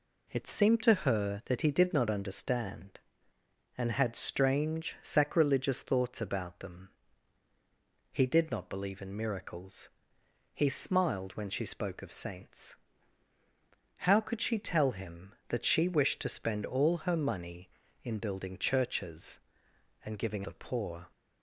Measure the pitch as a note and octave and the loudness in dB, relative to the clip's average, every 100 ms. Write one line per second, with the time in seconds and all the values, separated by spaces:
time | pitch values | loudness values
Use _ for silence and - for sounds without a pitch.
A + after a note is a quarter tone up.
0 | _ _ _ A#2+ - - G#3 A3+ - G3+ | _ _ _ -6 -4 2 4 6 6 6
1 | - A2 G2+ G2+ - B2 D#3 C#3+ F3+ D#3 | 4 4 2 -2 -2 0 2 4 4 4
2 | A2 G#2 G2 - - B2 G#2 F#2 G2 - | 2 0 -2 -4 0 0 0 -8 -14 -20
3 | _ _ _ _ _ _ _ - A#2+ A2 | _ _ _ _ _ _ _ -4 -2 2
4 | B2 - - - C3+ C#3 D#3 D#3+ - - | 0 0 -6 2 2 2 0 -2 -6 -8
5 | - - C#3+ E3+ D3 C3+ C#3 C3 - C3 | 2 2 4 4 4 4 2 -4 0 2
6 | B2 - G2 G2 F2+ - F#2 F2+ G2 _ | 2 -2 -4 -4 -4 -10 -12 -12 -18 _
7 | _ _ _ _ _ _ _ _ _ _ | _ _ _ _ _ _ _ _ _ _
8 | _ - C3 E3 D#3 G#2 - G2 G2 F#2+ | _ 0 4 4 2 -4 -4 -4 -4 -6
9 | F#2+ G#2 A2 F#2+ - G2 F#2+ - - _ | -6 -4 -2 -4 -6 -12 -12 -14 -18 _
10 | _ _ _ _ _ - C#3+ - - F#3 | _ _ _ _ _ 0 2 4 4 4
11 | F3 G2+ F#2+ - G#2 - A2 - G2+ F2+ | 4 0 -4 -6 -6 -4 -6 -2 -4 -4
12 | F#2+ - A2 F#2 - - - - _ _ | -10 -8 -8 -8 -14 -14 -14 -14 _ _
13 | _ _ _ _ _ _ _ _ _ _ | _ _ _ _ _ _ _ _ _ _
14 | - G#3 G#3+ A3 - A3 - E3+ C#3 G2 | 4 4 4 -4 -2 -2 0 2 2 0
15 | F#2 E2+ F#2 - _ A#2+ - - F3+ E3+ | -8 -10 -16 -20 _ -2 0 2 2 2
16 | C3+ - B2+ - A#2 G#2 G#2 B2+ D3+ E3+ | 0 -2 -6 -4 -4 -2 -2 2 2 2
17 | - E3 C#3 F#2+ F2 F2 F#2 _ _ _ | 0 0 0 -2 -6 -12 -16 _ _ _
18 | B2 G#2+ G#2 F#2+ F#2 F#2 - C3 B2 - | -6 -2 -2 -4 -6 -6 -2 0 0 -4
19 | F2+ D#2+ - - _ _ _ _ _ _ | -8 -10 -12 -14 _ _ _ _ _ _
20 | - G#2+ A2 G#2 F#2+ - - B2 F#2+ E2+ | -8 -4 -2 -2 -6 -10 -6 -4 -2 -6
21 | F2 _ _ _ | -12 _ _ _